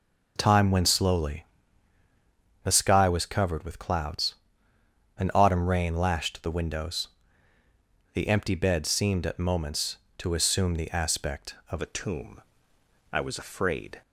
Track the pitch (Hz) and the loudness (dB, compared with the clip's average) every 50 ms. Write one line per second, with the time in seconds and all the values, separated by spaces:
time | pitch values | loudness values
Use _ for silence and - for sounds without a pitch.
0 | _ _ _ _ _ _ _ - - 107 104 104 101 98 95 92 87 - - - | _ _ _ _ _ _ _ 0 4 6 6 6 6 6 4 4 4 2 2 2
1 | 95 92 92 85 78 73 73 82 - _ _ _ _ _ _ _ _ _ _ _ | 2 2 2 2 0 -4 -6 -8 -14 _ _ _ _ _ _ _ _ _ _ _
2 | _ _ _ _ _ _ _ _ _ _ _ _ _ 95 - - - - 98 98 | _ _ _ _ _ _ _ _ _ _ _ _ _ 0 0 2 4 6 6 6
3 | 98 92 87 85 - - - 110 101 85 82 76 - - - - - - 90 82 | 6 6 4 0 -2 -2 0 -2 0 0 -2 -6 -8 -10 -14 -12 -4 -2 -2 -2
4 | 76 76 - - - - - _ _ _ _ _ _ _ _ _ _ _ _ _ | -2 -6 -6 -4 -4 -4 -4 _ _ _ _ _ _ _ _ _ _ _ _ _
5 | _ _ _ - 95 92 - 98 101 98 92 87 87 90 92 90 87 85 82 82 | _ _ _ -2 -2 0 4 6 6 6 6 2 2 2 2 2 0 0 0 0
6 | 90 92 87 80 - - - - - 82 80 87 82 80 78 78 78 80 - - | 0 0 0 -2 -4 -8 -10 -6 -8 -4 -2 -2 -2 -2 -4 -6 -6 -6 -6 -8
7 | - - _ _ _ _ _ _ _ _ _ _ _ _ _ _ _ _ _ _ | -10 -10 _ _ _ _ _ _ _ _ _ _ _ _ _ _ _ _ _ _
8 | _ _ _ 90 92 - 104 101 - - 95 85 95 95 90 80 76 - - - | _ _ _ -4 0 0 0 0 0 -2 -2 0 2 2 2 0 0 -2 -2 0
9 | 101 101 98 90 82 85 - - 90 90 90 87 78 73 76 - - - - _ | 0 0 0 0 -2 -4 -4 -2 -2 0 0 0 -2 -4 -4 -6 -6 -6 -8 _
10 | _ _ _ - - 90 85 82 - - - - 95 90 85 80 82 - - 85 | _ _ _ -8 -4 -4 -2 0 0 0 2 0 0 0 0 -2 -4 -4 -2 -2
11 | 80 76 - - - 78 69 - _ - - - _ - - 78 80 - _ - | -2 -2 -4 -4 -4 -6 -8 -6 _ -16 -18 -18 _ -10 -8 -8 -8 -8 _ -8
12 | - 110 90 67 57 53 53 - - _ _ _ _ _ _ _ _ _ _ _ | -6 -6 -6 -6 -8 -12 -16 -20 -20 _ _ _ _ _ _ _ _ _ _ _
13 | _ _ - 78 69 67 - - - - - - 101 90 78 62 50 - - - | _ _ -4 -4 -4 -4 -8 -10 -12 -14 -6 -2 -2 0 0 -2 -6 -12 -16 -18
14 | _ _ | _ _